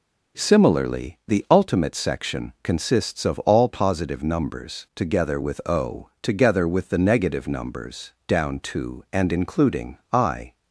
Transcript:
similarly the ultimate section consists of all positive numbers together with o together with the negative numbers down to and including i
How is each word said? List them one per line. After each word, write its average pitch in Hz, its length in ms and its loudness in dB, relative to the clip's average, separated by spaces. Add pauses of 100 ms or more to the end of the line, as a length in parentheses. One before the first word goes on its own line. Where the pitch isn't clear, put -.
(380)
similarly 67 760 4 (100)
the 104 240 0
ultimate 90 460 4
section 64 560 -6 (100)
consists - 640 0
of 80 160 0
all 113 300 6
positive 80 520 -2
numbers 76 760 -4
together 78 440 0
with 71 300 -4
o 65 400 -4 (140)
together 98 440 2
with 90 220 -2
the 92 100 0
negative 90 480 2
numbers 62 680 -8 (160)
down 76 320 0
to 64 520 -8
and 92 180 2
including 85 680 0 (120)
i 67 420 -2 (180)